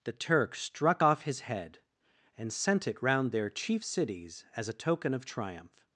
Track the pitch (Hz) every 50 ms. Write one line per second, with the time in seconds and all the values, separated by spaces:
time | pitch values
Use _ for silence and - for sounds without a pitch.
0 | _ - - _ - - 165 151 117 - - - - - - - 147 160 180 -
1 | 165 151 151 - - 151 131 - - - 120 98 85 78 - - _ _ _ _
2 | _ _ _ _ _ _ _ - 113 110 107 - - 196 202 190 - 123 107 -
3 | 120 127 135 135 131 123 107 110 104 104 - - - - 220 220 - - - 190
4 | 160 110 98 87 85 82 85 - - _ - 117 110 107 110 - - 160 170 165
5 | - 143 131 127 127 - - - 104 95 90 82 85 - _ _ _ _ _